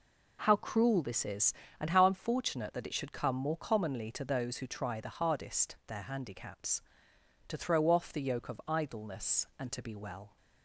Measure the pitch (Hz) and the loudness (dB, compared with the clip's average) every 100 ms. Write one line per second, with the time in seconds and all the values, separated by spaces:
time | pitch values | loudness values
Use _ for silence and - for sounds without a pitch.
0 | _ _ _ - - 208 - 220 240 208 | _ _ _ -2 4 4 4 4 6 4
1 | 131 117 113 101 - - - - 156 185 | 2 -2 -4 0 -2 -2 -18 -4 2 6
2 | 185 190 - 254 - - 107 127 - - | 6 4 0 0 -2 -4 -4 -4 -4 -6
3 | - - 143 127 135 165 - 220 170 127 | -6 -2 0 2 -2 -2 0 2 2 -2
4 | 110 - 135 131 120 - 131 - 127 110 | -4 -6 -2 0 0 -4 -8 -4 -4 -4
5 | 113 - 170 147 - - - - - 107 | -8 -2 0 0 -2 -2 -4 -6 -8 -8
6 | 95 135 120 92 104 87 - - - _ | -6 -6 -6 -10 -14 -10 -6 -6 -6 _
7 | _ _ _ _ - 147 - 165 156 170 | _ _ _ _ -10 -6 2 4 6 4
8 | - 156 135 123 - 113 - 160 151 110 | 2 -4 0 -2 -2 -10 -2 -2 -2 -6
9 | 107 101 - - - - 139 - 117 104 | -8 -6 -2 -2 -4 -8 -6 -6 -6 -8
10 | 104 92 104 _ _ _ | -8 -10 -14 _ _ _